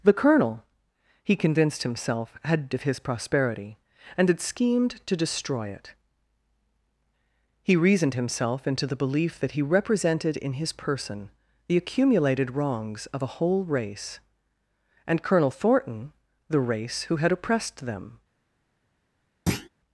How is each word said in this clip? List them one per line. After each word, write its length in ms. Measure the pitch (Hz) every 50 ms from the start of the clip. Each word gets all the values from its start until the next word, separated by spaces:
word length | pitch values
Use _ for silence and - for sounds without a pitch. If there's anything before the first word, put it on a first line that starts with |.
| -
The 100 | 202 202
Colonel, 500 | - - 285 311 285 147 113 110 113 - _ _ _ _ _ _ _ _ _ _ _ _
he 120 | - 202
convinced 480 | - - 156 151 160 156 151 - - -
himself, 560 | 123 120 - - - 117 113 113 - _ - -
had 280 | 147 165 156 139 131 -
of 100 | 127 -
his 160 | 143 127 -
prosperity, 760 | _ - 123 110 - - - 143 135 120 110 101 101 104 110 _ _ _ _ _ - - -
and 100 | - 190
had 140 | 180 175 170
schemed 640 | - - - - 240 240 240 247 247 240 - - _
to 120 | - 190
destroy 520 | 160 165 156 - - - - 139 120 107 101
it. 240 | 98 - - - - _ _ _ _ _ _ _ _ _ _ _ _ _ _ _ _ _ _ _ _ _ _ _ _ _ _ _ _ _ _ _ _ _ _
He 120 | - 185
reasoned 400 | 165 165 190 202 185 160 139 127
himself 520 | 127 123 117 - - 127 117 123 139 -
into 200 | 143 135 123 147
the 80 | 127 139
belief 440 | 127 143 131 135 151 165 165 - -
that 120 | - 127
he 100 | - 151
represented 760 | 143 143 170 196 208 - 220 185 - 165 160 156 - 160 151
in 160 | - - 139 127
his 200 | 135 160 156 -
person 560 | - - - 143 127 - - 104 104 101 95 _ _ _ _ _ _ _
the 100 | - 175
accumulated 760 | 175 175 - - 254 269 277 240 180 147 135 131 131 135 123 123
wrongs 500 | 143 147 143 127 110 110 110 107 104 -
of 140 | - - 131
a 140 | 135 123 -
whole 280 | - 170 175 190 190 190
race, 560 | 170 147 127 113 101 101 - - - - - _ _ _ _ _ _ _ _ _ _ _ _ _ _ _ _ _
and 160 | - 165 160
Colonel 300 | - - 196 175 151 131
Thornton 640 | - - - 214 254 269 - - 117 107 120 151 _ _ _ _ _ _ _ _
the 80 | 160 143
race 440 | 127 120 117 107 113 120 - - -
who 140 | - 165
had 140 | 147 156 170
oppressed 540 | 185 180 - - 226 220 - - _ - 131
them. 340 | 120 107 92 - - 120 - _ _ _ _ _ _ _ _ _ _ _ _ _ _ _ _ _ _ _ _ _ _ _ _ _ - - - - - _ _ _ _